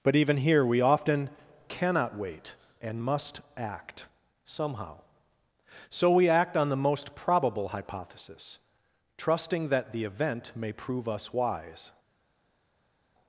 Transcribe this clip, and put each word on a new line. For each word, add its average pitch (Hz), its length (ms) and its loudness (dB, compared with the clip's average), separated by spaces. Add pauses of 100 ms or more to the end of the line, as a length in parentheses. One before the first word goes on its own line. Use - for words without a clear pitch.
But 135 120 4
even 147 220 4
here 147 280 6
we 120 160 4
often 143 480 4 (380)
cannot 156 500 0
wait 90 360 -8 (280)
and 113 220 -6
must 143 400 -4 (160)
act, 107 480 -10 (380)
somehow; 107 560 -8 (920)
so 175 200 2
we 180 200 6
act 170 260 4
on 147 140 2
the 135 60 0
most 139 400 -2
probable 120 540 0
hypothesis, - 920 -12 (580)
trusting 160 520 -2
that 131 220 0
the 113 140 -4
event 117 500 -4
may 113 160 -6
prove 120 400 -6
us 104 260 -6
wise. 87 600 -4 (1400)